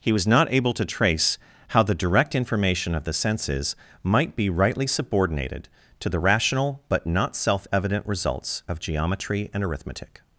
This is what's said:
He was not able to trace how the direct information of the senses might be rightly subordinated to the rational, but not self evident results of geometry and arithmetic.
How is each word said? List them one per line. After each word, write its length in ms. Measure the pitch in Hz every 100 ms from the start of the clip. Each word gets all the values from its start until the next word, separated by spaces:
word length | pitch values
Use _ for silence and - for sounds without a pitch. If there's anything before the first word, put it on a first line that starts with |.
He 100 | -
was 140 | 107
not 260 | 95 123 160
able 220 | 131 123
to 100 | -
trace 540 | 104 - 104 80 - - - - -
how 140 | 120
the 120 | 101
direct 400 | 92 90 101 151
information 600 | 135 123 107 98 90 -
of 100 | 82
the 80 | 78
senses 640 | 78 107 110 - 69 71 - - -
might 320 | 92 110 -
be 140 | - 101
rightly 380 | 85 95 - 135
subordinated 840 | - 131 104 92 76 65 - - _ _ _
to 80 | -
the 100 | 85
rational, 640 | 92 107 - 131 139 139 _
but 180 | 95 82
not 300 | 87 117 -
self 320 | - 98 -
evident 340 | 98 95 101 101
results 580 | 95 - 64 - - -
of 120 | 82
geometry 680 | - 76 80 95 - 104 101
and 80 | 101
arithmetic. 600 | 95 73 67 67 - - _